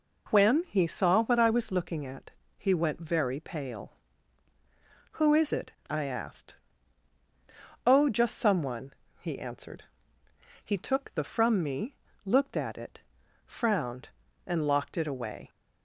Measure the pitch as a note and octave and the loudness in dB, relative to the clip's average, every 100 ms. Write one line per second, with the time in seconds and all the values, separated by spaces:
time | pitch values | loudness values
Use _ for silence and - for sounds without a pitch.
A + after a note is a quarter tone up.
0 | _ _ - G#3 G3+ C#4+ F4+ G3+ E3+ - | _ _ 2 6 6 4 2 0 0 2
1 | F3+ G3 A3+ A#3+ A3+ A#3 - F#3 - D#3+ | 2 4 2 2 4 2 0 -4 -2 -6
2 | C3+ C3+ - _ _ _ G3 F3 D#3+ - | -6 -10 -16 _ _ _ 0 2 0 -2
3 | D#3+ E3+ C3 C#3 - D#3+ C3+ G#2+ - _ | -2 0 0 -4 -6 -6 -6 -8 -12 _
4 | _ _ _ _ _ _ _ _ _ - | _ _ _ _ _ _ _ _ _ -20
5 | _ - D4+ D4+ D#4 C#3 - _ - D3+ | _ 0 2 2 2 -4 -6 _ -6 -4
6 | C#3 B2 D2+ - - - _ _ _ _ | -2 -4 -6 -12 -20 -20 _ _ _ _
7 | _ _ _ _ _ - - - - C#4 | _ _ _ _ _ -20 -20 -2 4 6
8 | D4 G#3+ A#3 - G#3+ F#3 C#3 A#2+ C3 _ | 4 2 0 2 2 2 0 -6 -10 _
9 | _ _ E3 C#3+ B2+ A#2 - - - _ | _ _ -8 -6 -8 -10 -12 -14 -16 _
10 | _ _ _ _ - - - G3 - C4+ | _ _ _ _ -20 -20 -6 -6 -2 -4
11 | - - C#3+ - A#3 G#3 D3+ C3+ A#3+ _ | -2 -6 -6 0 2 2 0 -4 -6 _
12 | _ _ G3 B3 C#4 D#3+ B2 - A#2+ - | _ _ 0 0 0 -4 -4 -8 -12 -14
13 | _ _ _ _ _ - A3+ F#3+ B2+ B2+ | _ _ _ _ _ -4 0 0 -2 -8
14 | - _ _ _ - E3+ D3 C#3+ - - | -14 _ _ _ -4 -2 2 0 0 -4
15 | D#3 C3 A2+ F2 - _ _ _ | -4 -4 -6 -8 -14 _ _ _